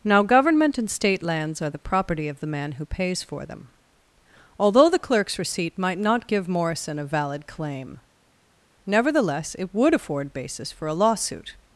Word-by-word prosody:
Now 205 -1 +6
Government 285 +5 +5
and 225 -4 -2
State 195 -3 +1
lands 160 -1 -3
are 155 - -2
the 150 - -10
property 170 -1 -2
of 145 -1 -9
the 155 - -8
man 145 0 -5
who 150 +3 -10
pays 180 +3 -3
for - - -10
them. - - -16 0.9
Although 245 +10 +7
the 370 0 +2
clerk's 210 - 0
receipt 175 0 -3
might 185 -1 -2
not 225 +3 +1
give 200 -5 -1
Morrison 165 -4 -3
a 145 - -6
valid 145 0 -4
claim; 140 -5 -10 0.9
nevertheless 205 - +1
it 185 +1 -7
would 285 +10 +4
afford 140 - -3
basis 135 +1 -8
for 155 - -9
a 155 - -2
lawsuit. 215 +3 0
180 Hz, 175 wpm, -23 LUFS, 150-210 Hz, 0.9 s, Although